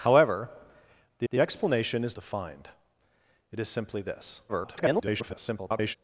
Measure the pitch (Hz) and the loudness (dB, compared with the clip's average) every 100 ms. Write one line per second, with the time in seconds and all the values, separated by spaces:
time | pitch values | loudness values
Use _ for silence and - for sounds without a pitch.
0 | 120 135 147 92 120 - - - _ _ | 8 8 8 2 -4 -12 -20 -20 _ _
1 | _ _ 123 127 156 - 190 120 113 120 | _ _ -2 2 2 2 2 2 2 -2
2 | 120 - - 104 85 69 - - _ _ | -4 -8 -8 -8 -6 -12 -20 -20 _ _
3 | _ _ _ _ _ 104 107 - 107 107 | _ _ _ _ _ -8 -4 -4 -4 -6
4 | 92 - - - - 98 92 - - 170 | -6 -8 -10 -16 -4 -4 -4 -2 0 0
5 | - 104 - - - 107 95 110 104 - | 0 -4 -4 -8 -6 -6 -4 -2 -2 -2